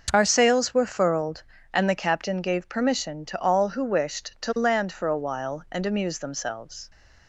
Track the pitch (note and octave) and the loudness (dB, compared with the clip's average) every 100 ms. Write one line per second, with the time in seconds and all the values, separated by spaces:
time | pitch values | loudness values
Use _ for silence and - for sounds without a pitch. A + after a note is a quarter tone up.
0 | - G#3 G#3 - A#3 B3 B3 B3+ A#3+ - | 4 4 4 6 6 4 2 0 0 2
1 | F3+ D#3+ D#3 D#3+ - - - F#3 F#3+ F#3+ | 2 2 -2 -6 -16 -20 -4 0 2 0
2 | F3 E3 - F#3+ F3+ F3+ - A3+ B3+ B3+ | 0 0 -2 -4 0 -2 -2 0 0 0
3 | - G3 D3+ - F#3+ F#3+ G3+ A#3 C4 F#3 | -4 -8 -8 -2 2 2 2 -2 0 0
4 | D3 - - - - A#3 A#3 A3 G3 - | 0 -6 -14 -10 -4 0 2 2 -2 -4
5 | E3 D3+ C#3+ C3 C3+ D3+ - F3+ G3 G#3 | -2 -2 -2 -4 -4 -8 -6 -4 -2 0
6 | F#3 D#3+ C#3 C#3 A#2+ A2+ A2+ - - - | -2 -4 -8 -6 -6 -8 -12 -18 -20 -20
7 | _ - | _ -20